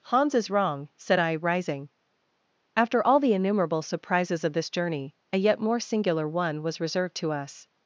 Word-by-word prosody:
"Hans 280 +4 +3
is 235 -6 +1
wrong," 175 -8 0
said 185 -2 +2
I, 165 -1 +2
rising. 160 -4 -2 0.9
After 230 0 +3
all 265 +4 +7
the 260 -6 +4
innumerable 190 -5 +1
surprises 175 0 -2
of 160 - -1
this 165 -1 -2
journey, 155 -5 -4 0.2
a - - +3
yet 215 +3 +3
more 225 +2 0
singular 180 -9 -1
one 165 -2 -2
was 165 0 -4
reserved 175 +2 -2
to 160 -3 -3
us. 140 -2 -8
175 Hz, 175 wpm, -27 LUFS, 160-210 Hz, 0.9 s, all